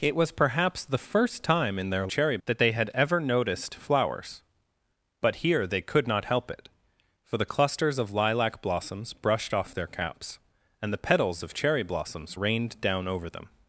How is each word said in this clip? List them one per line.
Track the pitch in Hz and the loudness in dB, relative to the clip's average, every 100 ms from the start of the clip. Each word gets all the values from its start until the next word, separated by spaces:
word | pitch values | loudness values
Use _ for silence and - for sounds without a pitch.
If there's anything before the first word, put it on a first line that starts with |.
It | 151 | 2
was | 151 160 | 2 0
perhaps | - 143 135 180 - | 4 2 4 0 -2
the | - 131 | -4 -4
first | - 208 240 - | 0 2 2 0
time | - 165 123 95 | 0 2 2 -2
in | 95 | 0
their | 95 95 | 0 0
cherry | - 151 110 | 0 0 0
that | - 117 | -2 2
they | 117 | 4
had | 113 110 | 4 0
ever | 131 147 175 | 2 2 2
noticed | 139 123 120 107 - | 2 2 2 -2 -6
flowers, | - - 139 92 60 - - _ _ _ _ _ _ _ _ | -14 0 2 2 -4 -10 -18 _ _ _ _ _ _ _ _
but | - - | 0 2
here | 160 160 92 | 2 2 2
they | 95 | -2
could | - 151 120 | 2 0 2
not | 104 | -2
help | - 123 - | 2 -2 -2
it, | - - _ _ _ _ _ | -14 -14 _ _ _ _ _
for | _ 98 | _ -2
the | 104 | 0
clusters | - 143 - 156 135 | 2 2 2 -2 0
of | 104 | -2
lilac | 104 107 117 113 - | 0 2 2 0 -2
blossoms | 98 90 - 101 113 | -2 -2 -4 -10 -12
brushed | - 107 110 - | -2 0 2 0
off | 104 90 | -2 -2
their | - 85 | -6 -8
caps | - 82 - - - _ _ _ _ | -6 -6 -8 -16 -16 _ _ _ _
and | 104 | -6
the | 101 | -6
petals | - 170 107 82 | 2 2 2 -2
of | 82 | -8
cherry | - 143 151 | -2 0 0
blossoms | 90 85 76 82 78 92 | -2 -4 -4 -10 -10 -2
rained | 101 113 117 - | 0 0 -2 -2
down | 101 95 92 | 0 0 -2
over | 92 85 | -4 -6
them. | - - _ | -10 -16 _